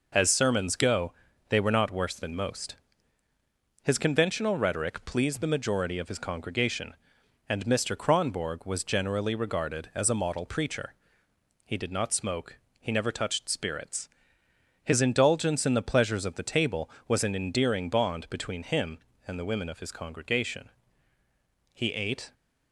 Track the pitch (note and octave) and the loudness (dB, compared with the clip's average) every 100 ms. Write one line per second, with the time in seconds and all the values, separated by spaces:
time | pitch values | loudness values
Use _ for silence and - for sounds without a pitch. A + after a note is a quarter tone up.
0 | _ G2+ F#2 - C3 A#2 F#2 - B2+ G#2+ | _ 2 4 4 4 4 0 2 4 4
1 | F2 _ _ _ _ G#2+ G2+ A2+ G#2 F#2 | 0 _ _ _ _ 4 4 4 2 0
2 | F2+ - E2+ E2+ F#2+ - - - _ _ | -2 -2 -6 -4 -4 -6 -14 -14 _ _
3 | _ _ _ _ _ _ _ _ - C3+ | _ _ _ _ _ _ _ _ 0 2
4 | D#3 D3 F3 - A3 F3+ F#2+ E2+ D#2+ - | 2 4 2 2 -2 2 2 2 -4 -6
5 | - B2 C#3 C3+ D#3 D3+ A#2 G2+ F2+ F2+ | -2 0 0 0 -2 0 0 0 0 -2
6 | E2+ G2 - E2+ F2+ F2 A#2+ - - - | -4 -6 -6 -6 -4 0 0 -2 -10 -14
7 | _ _ _ _ _ G#2 G2 B2 - G2 | _ _ _ _ _ -2 2 2 2 -2
8 | - E3 D#3 F2+ E2 E2+ F#2+ F#2 - G2+ | 4 4 2 -2 -4 -6 -4 -4 0 0
9 | F#2+ G2+ G#2 A2+ A2+ F#2+ D#2 D#2+ - F#2 | 0 0 0 -2 -2 -2 -2 -6 -8 -2
10 | G2+ A2+ F2 E2+ F2+ - D3+ - - _ | 0 2 0 -4 -4 -4 -4 -4 -12 _
11 | _ _ _ _ _ _ _ G#2+ F2+ F#2 | _ _ _ _ _ _ _ -6 -2 -2
12 | A2+ - G2+ F2 - - _ _ - A2 | -2 -2 -2 -4 -8 -20 _ _ -2 0
13 | A2+ - G#2+ - - - F#2+ D2+ - - | 0 -2 -4 -4 -6 -6 -4 -6 -8 -10
14 | - _ _ _ _ _ _ _ - B2 | -10 _ _ _ _ _ _ _ 0 2
15 | B2+ B2+ C3+ D#3+ D#3+ D3+ C#3 A#2+ - C3 | 4 6 6 6 0 0 2 2 4 2
16 | G#2+ G#2 F#2+ - F2 D#3+ D3+ E2 D#2 - | 4 0 -2 -6 -2 0 0 -2 -6 -12
17 | - A2+ G#2+ G2 F#2 A#2+ C3 G2+ F2+ A2+ | 0 0 2 -2 -2 0 2 0 0 2
18 | A2 E2+ - F#2 - F2+ E2+ D#3+ F2 D#2 | 2 -2 -8 -10 -8 -8 -2 -2 -2 -8
19 | _ _ - F2+ F2+ A2 E2 D#2+ F2 - | _ _ -10 -8 -4 -4 -6 -8 -12 -10
20 | E2 D#2+ - A#2+ A#2 - - _ _ _ | -12 -12 -2 0 0 -8 -16 _ _ _
21 | _ _ _ _ _ _ _ - A#2 - | _ _ _ _ _ _ _ -4 -4 -2
22 | G2+ C3 - _ _ _ _ | -4 -6 -10 _ _ _ _